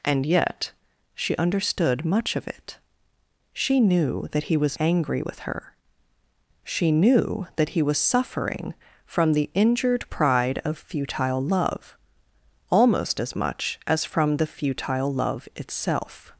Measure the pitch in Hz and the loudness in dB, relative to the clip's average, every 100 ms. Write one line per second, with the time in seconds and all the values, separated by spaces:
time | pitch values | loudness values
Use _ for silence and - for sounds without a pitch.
0 | - 139 147 170 - - - _ _ _ | 0 0 2 2 2 -4 -12 _ _ _
1 | _ - - - 175 196 - - 160 127 | _ -10 -4 0 0 0 -4 0 0 0
2 | 160 202 - 139 - - - - _ _ | 0 0 -2 -6 -6 -12 -14 -20 _ _
3 | _ _ _ _ _ - - 269 214 180 | _ _ _ _ _ -8 0 4 4 4
4 | 143 92 - 151 - 156 147 - 160 175 | 2 -2 -2 -4 0 0 0 0 2 2
5 | 147 131 - - - - - _ _ _ | 0 -2 -4 -8 -8 -8 -10 _ _ _
6 | _ _ _ _ _ _ - - 165 156 | _ _ _ _ _ _ -10 -2 2 4
7 | 208 254 - - 175 - 151 170 143 147 | 6 6 2 -4 -6 -2 0 0 0 0
8 | - 247 254 - 110 - - - - _ | 0 0 -2 -4 -4 -6 -8 -12 -20 _
9 | _ - 160 151 147 185 220 240 254 247 | _ 0 2 2 0 2 2 4 0 0
10 | - - 147 127 123 131 143 156 - 151 | -4 0 2 2 0 -2 -4 -6 -6 -6
11 | 139 - 131 131 139 190 160 - - _ | -4 -2 -2 0 0 0 0 -2 -12 _
12 | _ _ _ _ _ _ _ 190 247 156 | _ _ _ _ _ _ _ 4 6 4
13 | - - 123 - 73 - - - - 156 | 0 -4 -4 -2 -4 -4 -8 -8 -2 -2
14 | - - 151 147 156 - 143 131 - 131 | -2 0 0 0 -2 -2 -4 -4 -4 -2
15 | 139 135 117 120 - - - - - 151 | -2 -2 -2 -4 -10 -12 -10 -6 -4 -4
16 | - - - | -6 -16 -20